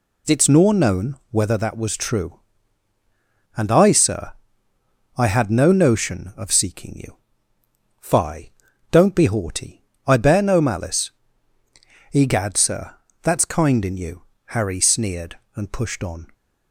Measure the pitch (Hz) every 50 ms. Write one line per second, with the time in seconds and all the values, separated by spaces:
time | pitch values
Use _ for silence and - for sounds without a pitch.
0 | _ _ _ _ _ - 151 135 - - 135 156 185 208 214 196 151 110 95 92
1 | 101 139 139 _ _ _ - 110 107 104 113 101 110 107 - 113 110 104 - -
2 | - - 127 101 82 78 - _ _ _ _ _ _ _ _ _ _ _ _ _
3 | _ _ _ _ _ _ _ _ _ _ _ - 110 101 113 143 196 208 - -
4 | - - 95 - - - - - _ _ _ _ _ _ _ _ _ _ _ _
5 | _ _ _ - 123 110 95 123 113 98 113 120 139 170 190 190 180 131 113 104
6 | - - 95 87 - 92 - - 98 - - - - 87 - - - - - -
7 | - - - _ _ _ _ _ _ _ _ _ _ _ _ _ _ _ _ _
8 | - - - 117 87 76 80 80 - - _ _ _ _ _ _ _ _ - 160
9 | 185 202 - 185 165 101 101 110 87 110 - - - - - _ _ _ _ _
10 | _ - 135 120 104 139 165 196 202 196 190 175 156 131 98 82 - 85 87 -
11 | - - _ _ _ _ _ _ _ _ _ _ _ _ _ _ _ _ _ _
12 | _ _ - 143 139 127 127 98 95 104 92 - - - 101 - - - - _
13 | _ _ _ _ _ 160 175 151 - _ - 170 165 143 131 113 95 92 95 92
14 | 90 82 85 85 _ _ _ _ _ - - 120 107 95 95 92 - - - -
15 | 113 98 90 87 85 85 - - _ _ _ 110 101 - - - 120 - - -
16 | 107 90 82 80 78 - _ _ _ _ _ _ _ _